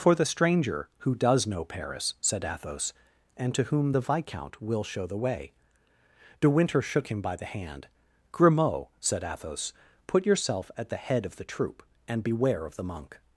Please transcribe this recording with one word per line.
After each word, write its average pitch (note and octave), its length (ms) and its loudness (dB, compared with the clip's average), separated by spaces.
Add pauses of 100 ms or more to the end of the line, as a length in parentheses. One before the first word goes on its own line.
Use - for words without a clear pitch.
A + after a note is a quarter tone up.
"For F3 140 8
the D#3+ 100 2
stranger D3 640 0 (120)
who C3 120 2
does B2 320 4
know F#2+ 180 -4
Paris," - 560 -6
said G2 240 -2
Athos, D2+ 480 -6 (460)
"and B2+ 160 -2
to B2+ 120 2
whom C#3+ 280 2
the C#3 80 2
viscount A#2+ 600 -4
will A2 200 -2
show G2+ 240 -6
the G2 120 -6
way." G#2+ 340 -4 (880)
De D3+ 80 6
Winter D3 340 4
shook - 260 -2
him G#2 120 -4
by F#2 160 -4
the F2+ 100 -10
hand. E2 420 -10 (440)
"Grimaud," D#3 580 4 (100)
said F2+ 240 -2
Athos, D#2 500 -8 (320)
"put F#3+ 180 2
yourself C3+ 540 0
at A#2 120 -8
the G2+ 80 -4
head A#2+ 280 0
of - 120 -10
the - 60 -12
troop - 380 -4 (260)
and A2+ 140 -2
beware A2+ 420 0
of D2+ 120 -10
the F#2+ 80 -6
monk." E2 360 -10 (160)